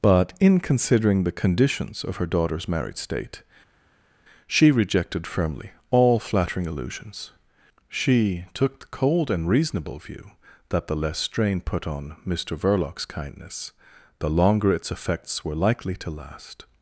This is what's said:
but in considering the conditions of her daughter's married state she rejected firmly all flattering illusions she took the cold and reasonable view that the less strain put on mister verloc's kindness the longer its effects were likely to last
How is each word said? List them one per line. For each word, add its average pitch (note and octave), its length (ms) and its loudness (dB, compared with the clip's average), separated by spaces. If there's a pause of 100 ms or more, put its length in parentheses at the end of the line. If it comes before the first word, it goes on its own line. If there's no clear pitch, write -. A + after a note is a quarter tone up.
but F#2 380 4
in F#3+ 200 6
considering A2 640 2
the F2 60 0
conditions - 720 0
of - 140 -6
her F2+ 80 -2
daughter's E2 420 -2
married D#2 300 -4
state - 460 -8 (1040)
she D3+ 240 6
rejected F#2+ 560 0
firmly D#2+ 440 -4 (200)
all B2 280 6
flattering F2+ 460 -2
illusions D#2+ 680 -10 (560)
she G#2 640 0
took - 260 -2
the - 80 -20
cold D3+ 420 0
and E2 180 -2
reasonable G2 520 0
view - 320 -16 (380)
that - 180 -2
the D#2 80 -2
less D#2 240 -4
strain G2+ 420 -2
put - 240 -6
on D2 400 -8
mister E2+ 300 -4
verloc's F2 500 0
kindness - 680 -12 (460)
the D#2+ 100 -2
longer G2 440 4
its - 160 -4
effects - 540 -6
were D2+ 120 -6
likely F#2+ 420 0
to - 120 -10
last D2+ 560 -14 (180)